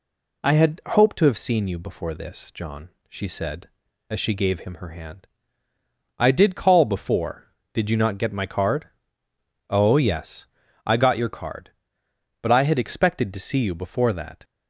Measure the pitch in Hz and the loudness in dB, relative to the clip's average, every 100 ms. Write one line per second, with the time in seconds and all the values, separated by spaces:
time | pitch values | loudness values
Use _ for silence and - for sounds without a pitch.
0 | _ _ _ _ 143 151 160 156 - - | _ _ _ _ 0 4 4 0 -2 2
1 | 214 - 156 117 - 113 98 85 92 - | 2 4 2 2 -2 -2 -2 -4 -8 -8
2 | 85 80 80 - - - 80 73 87 _ | -8 -6 -10 -12 -16 -12 -10 -10 -16 _
3 | _ - 95 - 78 76 - _ _ _ | _ -10 -8 -6 -8 -8 -14 _ _ _
4 | _ 107 - 98 95 90 - 92 87 80 | _ -6 -4 -2 -2 -2 -6 -12 -12 -12
5 | 80 95 _ _ _ _ _ _ _ _ | -14 -16 _ _ _ _ _ _ _ _
6 | _ _ 123 135 202 - - 180 123 101 | _ _ 2 4 2 4 4 6 4 0
7 | - 101 80 - _ _ _ - 104 110 | -2 -2 -2 -10 _ _ _ -4 0 2
8 | 110 101 113 101 95 - 98 147 - _ | 0 0 -4 -4 -4 0 0 0 -6 _
9 | _ _ _ _ _ _ _ 101 104 139 | _ _ _ _ _ _ _ 2 4 4
10 | 120 80 - - _ _ _ _ - 120 | 2 -2 -8 -20 _ _ _ _ -2 2
11 | 127 104 117 - 82 - - _ _ _ | 2 2 -4 -6 -10 -10 -16 _ _ _
12 | _ _ _ _ 110 123 143 139 113 - | _ _ _ _ 2 4 4 0 -2 0
13 | 180 - 107 95 - 135 110 85 90 - | 0 2 -4 -4 -4 -2 -2 -4 -6 -2
14 | 120 90 78 - - _ | 0 0 -8 -14 -20 _